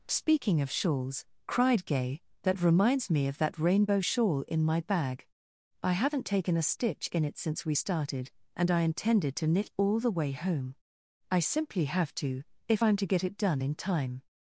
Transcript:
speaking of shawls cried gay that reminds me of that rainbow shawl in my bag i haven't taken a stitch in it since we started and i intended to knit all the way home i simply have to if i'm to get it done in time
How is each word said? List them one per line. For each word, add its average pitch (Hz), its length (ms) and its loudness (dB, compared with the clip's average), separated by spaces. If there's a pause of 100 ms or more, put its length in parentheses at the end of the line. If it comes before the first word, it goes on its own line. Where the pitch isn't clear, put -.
speaking 202 540 2
of 139 100 -2
shawls 135 540 -2 (220)
cried 247 380 2
gay 131 360 0 (220)
that 190 180 0
reminds 196 480 4
me 143 180 2
of 139 100 -4
that 156 220 -2
rainbow 196 420 2
shawl 185 440 0
in 160 200 0
my 160 180 2
bag 143 460 -2 (560)
i 185 100 0
haven't 247 320 -2
taken 180 320 0
a 160 60 0
stitch - 460 -4
in 156 160 0
it - 120 -6
since - 280 -4
we 151 100 0
started 143 580 -4 (240)
and 175 160 0
i 175 100 2
intended 165 560 0
to 156 100 -2
knit 175 300 0
all 202 220 2
the 240 120 0
way 156 220 -2
home 139 420 -4 (560)
i 180 100 2
simply 208 460 -2
have 160 300 -2
to 135 260 -4 (260)
if 226 160 2
i'm 214 160 4
to 202 80 0
get 180 180 0
it 190 140 -4
done 156 240 0
in 139 120 -2
time 135 500 -4 (180)